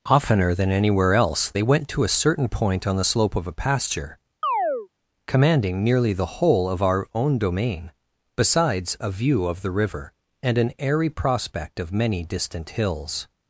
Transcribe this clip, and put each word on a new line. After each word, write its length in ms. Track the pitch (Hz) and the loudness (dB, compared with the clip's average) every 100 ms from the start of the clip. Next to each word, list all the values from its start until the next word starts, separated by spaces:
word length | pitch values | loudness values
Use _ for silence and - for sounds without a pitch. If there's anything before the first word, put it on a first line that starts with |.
| - | 4
Oftener 480 | 139 - 107 90 | 2 4 2 4
than 160 | 87 95 | 2 2
anywhere 420 | 95 104 98 92 | 2 2 4 4
else, 380 | 98 82 78 - | 4 2 0 -2
they 100 | 98 | -2
went 260 | 113 147 147 | 2 2 0
to 140 | - | -2
a 60 | 107 | 0
certain 400 | - 151 160 127 | 2 0 0 -2
point 380 | - 104 92 - | 0 0 0 0
on 100 | 95 | 0
the 80 | |
slope 320 | 92 117 104 | 0 2 0
of 140 | 104 87 | 0 -6
a 40 | |
pasture, 640 | - 135 135 - - - - _ _ - 480 339 262 196 _ _ _ - | -6 -2 -2 -2 -4 -8 -14 _ _ -4 -2 -2 -4 -8 _ _ _ 0
commanding 560 | 131 147 156 95 92 | 4 4 4 0 0
nearly 300 | 110 127 120 | 2 2 2
the 280 | 95 90 - | 0 -4 0
whole 280 | 175 107 92 | 2 2 0
of 140 | 92 | 0
our 260 | 95 95 - | 2 0 -2
own 240 | 110 143 131 | -2 0 0
domain, 540 | 101 90 120 85 82 _ _ _ _ - | 0 0 -4 -6 -12 _ _ _ _ 0
besides 600 | 120 165 165 95 87 - | 2 4 2 0 -4 -6
a 100 | 107 | -6
view 360 | 95 131 123 87 | -2 0 2 0
of 160 | 87 | -2
the 80 | 95 | -2
river, 420 | 92 107 - - _ _ _ | 0 -2 -4 -12 _ _ _
and 160 | 127 120 | 0 2
an 140 | 117 - | 0 -2
airy 300 | 135 156 160 | -2 0 0
prospect 720 | - 139 123 - 82 76 - | 0 -2 0 -4 -8 -8 -8
of 120 | 82 | -4
many 300 | 101 117 90 | -2 0 -2
distant 480 | 82 90 - 87 82 | -4 -6 -6 -8 -8
hills. 560 | - 104 76 76 - - _ | -2 -2 -2 -6 -10 -10 _